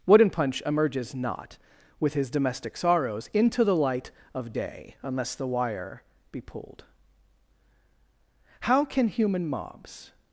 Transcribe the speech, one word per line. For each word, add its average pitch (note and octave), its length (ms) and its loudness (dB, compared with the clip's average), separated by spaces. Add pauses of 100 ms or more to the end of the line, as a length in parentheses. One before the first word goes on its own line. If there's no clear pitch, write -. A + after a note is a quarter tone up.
Wooden G#3 260 8
Punch C#3 340 -2
emerges D3 480 -2
not, B2 440 -8 (420)
with D3 160 0
his C3+ 160 -2
domestic C3 440 -2
sorrows, C#3 580 0
into A3+ 300 4
the G3 120 4
light C3 340 0 (240)
of B2+ 200 -8
day, - 520 -6
unless C3 320 -4
the C3+ 120 -6
wire A#2+ 560 -4 (280)
be C3 100 -10
pulled: - 440 -14 (1800)
how C4+ 240 2
can B3+ 240 2
human F#3 400 0
mobs? - 640 -10 (200)